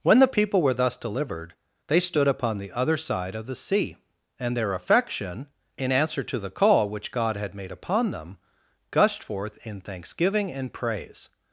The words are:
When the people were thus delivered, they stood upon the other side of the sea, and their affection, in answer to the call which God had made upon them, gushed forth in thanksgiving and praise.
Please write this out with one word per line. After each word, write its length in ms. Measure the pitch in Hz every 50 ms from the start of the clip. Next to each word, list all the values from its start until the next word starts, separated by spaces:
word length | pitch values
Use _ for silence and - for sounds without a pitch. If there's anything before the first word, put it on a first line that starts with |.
| _
When 160 | 156 208 254
the 80 | 269
people 340 | 262 - 208 214 208 208 185
were 120 | 156 135 123
thus 240 | 117 127 123 -
delivered, 560 | - - 110 104 127 147 120 90 82 82 85 - _ _ _ _ _ _
they 120 | - 147 180
stood 280 | 175 - - 156 139
upon 300 | 139 135 - - 113 107
the 140 | 101 98 98
other 260 | - 120 127 143 160
side 380 | 147 - - 110 95 90 95 95
of 100 | 110 110
the 100 | 117 131
sea, 420 | - - - 190 214 160 90 82 _ _ _ _ _ _ _ _ _
and 160 | 127 120 123
their 180 | 120 113 101 95
affection, 760 | 90 - - 202 240 - - - - 107 90 87 104 143 _ _ _ _ _ _
in 140 | - 135 127
answer 320 | 131 131 151 - - - 120
to 160 | - - 117
the 100 | 98 95
call 400 | - - 196 220 196 127 104 104
which 220 | 104 104 - -
God 240 | - 123 117 113 107
had 180 | 101 104 98 87
made 180 | 101 95 90
upon 400 | 92 - - - 185 226 240 202
them, 260 | 117 85 78 82 95 _ _ _ _ _ _ _ _ _ _ _
gushed 320 | - 147 190 214 - - -
forth 420 | - 107 95 101 107 - - -
in 140 | 113 104 95
thanksgiving 720 | - - 95 90 85 - - - 165 196 196 214 202 180
and 220 | 143 139 131 120 -
praise. 560 | - 127 117 110 92 73 - - - - - _ _ _ _